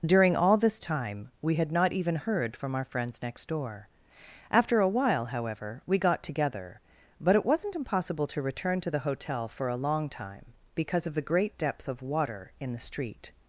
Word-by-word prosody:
During 185 Hz, +1 st, +7 dB
all 190 Hz, +5 st, +6 dB
this 220 Hz, 0 st, +4 dB
time 125 Hz, -8 st, -3 dB
we 160 Hz, +1 st, +2 dB
had 160 Hz, -1 st, 0 dB
not 175 Hz, +2 st, +3 dB
even 170 Hz, -3 st, 0 dB
heard 160 Hz, -, -2 dB
from 135 Hz, -1 st, -5 dB
our 130 Hz, 0 st, -2 dB
friends 120 Hz, -3 st, -4 dB
next 120 Hz, +5 st, -4 dB
door; 115 Hz, -10 st, -5 dB, 0.6 s
after 235 Hz, 0 st, +5 dB
a 190 Hz, -, +5 dB
while, 235 Hz, -, +2 dB
however, 115 Hz, -2 st, -6 dB
we 195 Hz, +2 st, +3 dB
got 180 Hz, -2 st, +2 dB
together, 140 Hz, -, -2 dB, 0.4 s
but 185 Hz, +5 st, +5 dB
it 215 Hz, -, +4 dB
wasn't 345 Hz, -, +1 dB
impossible 185 Hz, -, -1 dB
to 145 Hz, -, -3 dB
return 185 Hz, +7 st, -1 dB
to 175 Hz, -, -2 dB
the 150 Hz, -2 st, -1 dB
hotel 135 Hz, -4 st, -3 dB
for 130 Hz, +3 st, -4 dB
a 120 Hz, -, -1 dB
long 150 Hz, +3 st, -1 dB
time, 115 Hz, +1 st, -11 dB, 0.2 s
because 170 Hz, +1 st, 0 dB
of 160 Hz, -2 st, -5 dB
the 155 Hz, -, +1 dB
great 180 Hz, +8 st, 0 dB
depth 145 Hz, -3 st, -3 dB
of 130 Hz, -1 st, -6 dB
water 130 Hz, -8 st, -3 dB
in 130 Hz, -2 st, -5 dB
the 120 Hz, -, -7 dB
street. -, -, -5 dB
155 Hz, 195 wpm, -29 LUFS, 125-185 Hz, 0.6 s, During